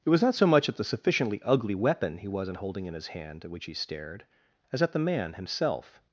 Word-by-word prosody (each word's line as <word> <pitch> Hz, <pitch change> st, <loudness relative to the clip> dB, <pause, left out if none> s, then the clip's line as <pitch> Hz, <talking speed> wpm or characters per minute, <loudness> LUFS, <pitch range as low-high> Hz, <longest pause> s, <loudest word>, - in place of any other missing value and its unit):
It -, -, 0 dB
was 170 Hz, +1 st, +6 dB
not 250 Hz, 0 st, +5 dB
so 205 Hz, -5 st, +6 dB
much 150 Hz, -3 st, +7 dB
at -, -, -4 dB
the -, -, -2 dB
sufficiently 130 Hz, -, 0 dB
ugly 120 Hz, -6 st, +2 dB
weapon 95 Hz, -, 0 dB
he 100 Hz, -, -11 dB
wasn't 95 Hz, -2 st, -5 dB
holding 95 Hz, 0 st, -7 dB
in 90 Hz, -, -9 dB
his 80 Hz, -1 st, -9 dB
hand 75 Hz, +1 st, -12 dB
at -, -, -13 dB
which 85 Hz, -1 st, -10 dB
he -, -, -12 dB
stared, -, -, -7 dB, 0.5 s
as 130 Hz, -, -3 dB
at 170 Hz, 0 st, +3 dB
the 160 Hz, -, 0 dB
man 170 Hz, +2 st, -1 dB
himself. 95 Hz, -2 st, -4 dB
105 Hz, 245 wpm, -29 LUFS, -, 0.5 s, much